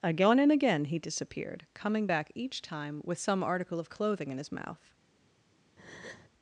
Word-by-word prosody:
Again 190 +8 +6
and 290 +1 +8
again 250 - +4
he 165 +3 -2
disappeared, 155 -1 -7
coming 215 0 -1
back 160 -5 0
each 255 +2 -6
time 150 -2 -8
with 175 0 -4
some 195 -3 0
article 180 -1 -2
of 165 - -7
clothing 205 -10 -2
in 130 - -6
his 145 +2 -9
mouth. - - -10
175 Hz, 160 wpm, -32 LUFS, 155-210 Hz, -, and